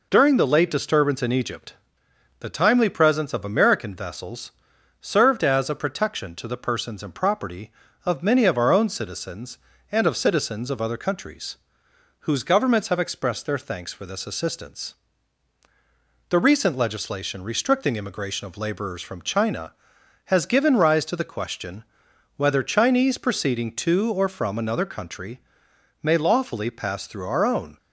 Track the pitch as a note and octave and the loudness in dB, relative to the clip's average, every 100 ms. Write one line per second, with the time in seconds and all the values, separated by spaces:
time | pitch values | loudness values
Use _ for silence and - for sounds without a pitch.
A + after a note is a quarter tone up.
0 | _ G#3+ C#4+ C4 C#3 D3 F3 D3 - D#3 | _ 6 6 4 4 4 4 0 2 2
1 | C#3+ C3+ A#2+ C3 B2 E2 - - _ _ | 2 0 0 0 -2 -8 -14 -20 _ _
2 | _ _ _ _ G#2+ - F#3+ B3 A3 - | _ _ _ _ -12 2 4 6 2 4
3 | D#3 D3+ D3 A2+ G2+ A2 A3 G#3+ G#2+ F#2 | 4 4 -2 -4 -2 2 4 2 -4 -8
4 | F#2 - F#2 A2+ - _ _ _ _ _ | -8 -8 -10 -10 -14 _ _ _ _ _
5 | - G3+ B3+ B3 D3 C3+ C3+ D3 C#3 - | -2 4 4 4 2 2 0 -4 -4 -2
6 | G#3 - F#2 E2 A2 A#2+ - A#2 - G#2 | -2 -2 -10 -10 -8 -6 -4 -4 -4 -10
7 | G2 - F#3+ G#3 F#2 F2+ G#2+ _ _ _ | -12 -2 -2 -2 -6 -10 -14 _ _ _
8 | - D3+ F3+ B3+ G#3+ A#2+ A#2+ F#3 A3 - | -4 -2 2 4 4 4 4 4 2 -4
9 | F#2+ F2+ - F2+ B2 - _ _ _ G#3+ | -8 -8 -10 -10 -12 -16 _ _ _ 0
10 | F#3 - - E3+ - G#2+ B2 B2 A2 A#2 | 0 2 2 2 -2 -6 -4 -2 -2 -2
11 | - F#3+ D#2+ D2 - - _ _ _ _ | -4 -4 -10 -14 -14 -16 _ _ _ _
12 | _ _ - C#3+ - F#3+ B3+ A3+ - F3+ | _ _ -2 -2 4 4 4 2 2 -2
13 | F3 - B2+ G#2+ - C#3 - F#2+ F2+ - | -2 -2 -2 -2 -4 -6 -4 -8 -8 -12
14 | F#2 F#2+ - - - - C#2+ - - _ | -10 -10 -8 -4 -4 -4 -12 -14 -14 _
15 | _ _ _ _ _ _ _ _ _ _ | _ _ _ _ _ _ _ _ _ _
16 | _ _ _ F3 A#3+ D4 - C3 A#2 G#2+ | _ _ _ 2 4 4 2 2 -2 -2
17 | - G2 - F#2+ F#2+ A2+ - C4+ D3 A2 | -6 -6 -6 -8 -6 -6 0 0 0 -2
18 | G2+ G2+ G2 - G2 G2+ G#2+ G2+ G2+ F2 | -6 -8 -8 -6 -10 -6 -6 -4 -6 -8
19 | - F2+ - G3 A3 G2 D#2+ _ _ _ | -10 -10 -2 0 0 -2 -10 _ _ _
20 | _ _ - F#3 - B3+ D4+ B3 D#3 D#3 | _ _ 0 0 4 2 4 4 4 4
21 | - D#3+ A#2 - F#2 - F2+ G2 - _ | 0 -6 -6 -6 -6 -8 -10 -12 -16 _
22 | _ _ _ - C#3+ C3+ C3 - A#3+ B3+ | _ _ _ -2 0 0 0 2 4 4
23 | C4 B3+ B3+ - C#3+ A#2+ A#2 - - F3+ | 2 0 -2 -2 -2 0 -2 -2 0 0
24 | A3+ F#3+ F#3+ - G#2+ G#2+ A2 A#2+ F#3+ - | 0 0 -2 -2 -4 -2 -2 -2 -4 -6
25 | F2+ - F#2+ B2+ _ _ _ _ _ _ | -10 -10 -12 -12 _ _ _ _ _ _
26 | D#3 E3 D#3+ B3 B3+ A2 A2 - G2+ G2 | 0 2 4 2 0 -4 -4 -4 -6 -4
27 | - G#2 F#2 C3+ A3 A3+ D#2 D2+ _ | -8 -8 -4 0 0 -2 -6 -16 _